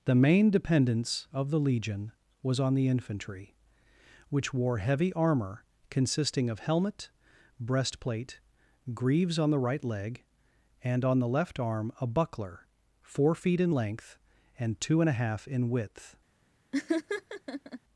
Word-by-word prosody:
The 130 - +4
main 165 +12 +8
dependence 135 - +2
of 135 +1 -3
the 160 - +3
legion 110 -6 -1 0.3
was 130 -1 0
on 135 -1 +2
the 135 -1 +3
infantry, 105 -6 -4 0.8
which 140 -3 -1
wore 125 -3 0
heavy 140 - +1
armor 135 -11 0 0.3
consisting 135 -1 +1
of 110 - -5
helmet, 170 - -2 0.5
breastplate, 125 -1 -3 0.6
greaves 155 +9 +2
on 155 -2 +3
the 145 - +3
right 130 +4 -1
leg, 115 0 -6 0.6
and 125 +1 0
on 130 0 +4
the 125 - +1
left 145 +6 -1
arm 110 -2 -3
a 130 - -1
buckler, 115 - -3 0.4
four 150 +4 +2
feet 175 +2 +1
in 175 -2 +3
length 115 -6 -3 0.4
and 115 -3 -4
two 160 +1 +3
and 160 - +4
a 125 -5 -1
half 110 +2 -3
in 125 -3 -1
width. 120 -5 -5
130 Hz, 135 wpm, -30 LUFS, 115-150 Hz, 0.8 s, main